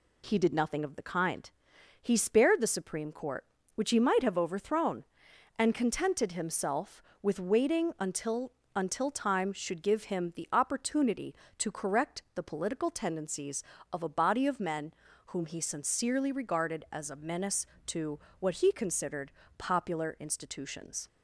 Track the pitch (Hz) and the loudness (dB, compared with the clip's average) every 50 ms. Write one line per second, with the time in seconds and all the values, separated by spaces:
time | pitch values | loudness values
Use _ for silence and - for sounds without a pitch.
0 | _ _ _ _ - - 220 190 170 170 - 165 156 - - 147 151 139 151 - | _ _ _ _ -4 0 2 4 4 4 4 2 0 0 -2 -4 -4 -6 -8 -12
1 | - - - 180 185 180 127 - - - _ _ _ _ - - - - - _ | -14 -4 0 0 0 0 -2 -4 -10 -18 _ _ _ _ -20 -20 -20 -20 -20 _
2 | _ - 240 214 - - - 214 247 330 427 349 - - - 180 - - - 156 | _ 2 2 2 2 4 6 6 8 8 6 4 4 0 0 -2 -4 -6 -8 -6
3 | 151 151 151 - - 147 131 - _ _ _ _ _ _ _ - 208 - 233 226 | -6 -8 -8 -6 -6 -6 -6 -6 _ _ _ _ _ _ _ -2 0 4 4 4
4 | 233 285 403 466 262 226 180 175 170 156 180 196 - - 302 320 330 233 139 107 | 6 6 4 4 4 2 2 2 0 0 -2 -6 -4 0 0 2 2 0 -2 -4
5 | - _ _ _ - - - - - _ _ - 226 226 220 - 240 240 - - | -10 _ _ _ -20 -20 -20 -20 -20 _ _ 2 2 2 4 2 0 0 2 2
6 | 339 381 370 - 247 180 170 180 165 165 - - - 156 139 147 196 - - - | 0 0 2 0 -2 -2 -2 -6 -4 -4 -2 -2 -2 0 -2 -2 -4 -6 -16 -20
7 | - - - _ - 202 190 - 180 180 208 233 262 277 330 330 330 339 - - | -20 -20 -20 _ -2 -2 0 0 0 2 4 4 4 4 2 2 0 0 -2 -2
8 | 190 190 180 - - 226 226 240 254 247 _ _ _ _ _ 202 190 185 - - | -4 -4 -4 -4 -4 -2 -4 -4 -6 -8 _ _ _ _ _ -2 -2 -2 -2 -2
9 | 262 285 - - - 208 190 185 185 196 196 - - - 190 165 156 202 214 220 | -2 -2 -2 -2 0 2 2 2 2 0 -4 -6 -6 -6 -8 -2 2 2 2 2
10 | - - 202 185 175 175 - - 165 _ - 226 262 - 285 269 - - - 302 | 2 -4 -2 -2 -2 -2 -4 -8 -6 _ 2 2 2 2 -2 -4 -4 -2 2 2
11 | 294 233 185 - 139 139 - - - - _ - - 220 - - - 196 196 233 | 2 2 2 -2 -6 -10 -12 -14 -20 -20 _ -6 -6 -6 -4 -4 -2 2 2 2
12 | 294 - _ - _ _ _ 180 170 - - 143 165 214 262 - 339 339 _ - | 2 0 _ -18 _ _ _ -8 -6 -6 -4 -2 -2 -2 -2 0 -2 -4 _ -2
13 | - 175 160 160 156 151 - - 143 143 139 - - - - - - _ - 151 | -4 -2 -2 -4 -6 -6 -8 -8 -6 -6 -8 -8 -10 -10 -20 -20 -10 _ -6 -4
14 | 165 156 147 - 165 180 214 247 269 285 262 - 196 165 156 151 147 156 _ _ | -4 -2 2 4 4 4 4 4 2 0 0 0 -2 -2 -2 -2 -4 -6 _ _
15 | _ - - - _ - - 185 165 156 170 165 156 - - 147 139 - - - | _ -20 -20 -20 _ -6 -4 -4 -4 -2 -4 -6 -4 -4 -6 -4 -4 -2 -2 0
16 | 240 240 254 269 269 277 269 277 247 - 175 165 165 160 160 156 - - - 151 | 0 0 0 2 0 0 -2 -4 -2 0 0 0 0 0 -2 -6 -8 -8 -10 -8
17 | 151 143 143 147 151 160 170 175 190 202 - - - - - - _ - - 170 | -8 -8 -12 -8 -6 -4 -2 -2 -2 0 -2 -2 -4 -6 -14 -14 _ -6 -4 -4
18 | 156 151 147 - - - - _ 185 190 170 - - 392 - - 233 175 - - | -4 -4 -6 -8 -12 -20 -10 _ 0 0 0 4 4 2 4 2 -2 -2 -2 -2
19 | 160 143 - 143 139 139 _ - - - - - - - 180 175 - - 170 160 | -4 -4 -6 -6 -8 -10 _ -20 -20 -20 -18 -12 -2 0 0 0 0 -2 -4 -2
20 | 160 160 - _ 147 151 - - - - - - 135 - - - - - 107 - | -2 -4 -4 _ -6 -6 -6 -6 -6 -12 -10 -12 -10 -10 -10 -12 -14 -10 -10 -10
21 | - _ _ _ | -10 _ _ _